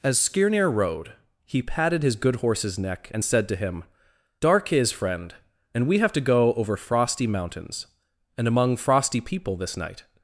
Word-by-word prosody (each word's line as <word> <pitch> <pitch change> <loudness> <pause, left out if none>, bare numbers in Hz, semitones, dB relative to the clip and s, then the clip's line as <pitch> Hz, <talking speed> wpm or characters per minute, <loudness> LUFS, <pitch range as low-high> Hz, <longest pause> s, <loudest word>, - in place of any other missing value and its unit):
As 135 -2 +3
Skirnir 195 - +4
rode, 105 - -2 0.3
he 130 - -2
patted 160 +6 -1
his 135 -5 +2
good 130 +4 0
horse's 110 -4 -1
neck 95 -2 -7
and 110 0 -3
said 105 0 +2
to 105 - -2
him, 90 -3 -6 0.6
"Dark 180 +5 +3
is, 125 -8 +3
friend, 85 -2 -5 0.4
and 120 +3 0
we 200 +4 +4
have 220 -2 +3
to 150 - 0
go 120 -2 +4
over 110 -3 -2
frosty 120 +2 0
mountains 90 -5 -6 0.5
and 115 -1 -1
among 125 +1 +3
frosty 135 -2 +2
people 120 - -6
this 90 -1 -6
night. - - -9
120 Hz, 175 wpm, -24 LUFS, 105-140 Hz, 0.6 s, Skirnir